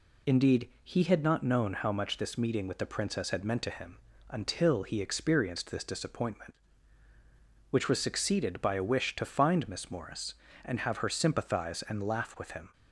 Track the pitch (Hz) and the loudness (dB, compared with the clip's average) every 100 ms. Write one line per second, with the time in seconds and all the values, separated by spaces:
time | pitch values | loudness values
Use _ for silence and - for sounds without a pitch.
0 | _ _ - 131 135 123 - - - 180 | _ _ 2 6 6 6 2 -16 -2 0
1 | 175 175 156 160 131 123 107 95 110 101 | 4 4 4 2 2 2 2 0 0 0
2 | 101 - 104 - 117 110 92 92 101 - | -2 -4 -4 -2 0 0 -2 -4 -4 -2
3 | 101 - 90 92 104 113 - - 87 - | -2 -4 -2 -2 0 -2 -2 -8 -12 -16
4 | - - - 117 98 - 170 120 95 110 | -20 -20 -10 -6 -6 2 4 4 0 -4
5 | 95 - - 160 95 87 - - - 95 | -2 -2 2 4 2 -4 -6 -8 -6 -8
6 | - - 117 101 - - _ _ _ - | -8 -4 -6 -6 -16 -20 _ _ _ -20
7 | - - - - _ _ - 135 - 127 | -20 -20 -20 -20 _ _ 0 0 2 0
8 | - - - 196 110 90 101 98 95 127 | 0 -2 0 2 0 -2 0 0 2 0
9 | - - 113 - 143 180 107 90 - 90 | 0 -4 -4 4 4 4 0 -8 -8 -10
10 | - - - - - - - 120 123 110 | -10 -10 -12 -12 -20 -18 -6 -4 -2 -2
11 | 104 - 165 135 - 95 85 85 - 107 | -2 2 2 2 0 -2 -2 -8 -6 -4
12 | 101 113 - - 98 90 87 _ _ | -2 -2 -4 -10 -10 -12 -14 _ _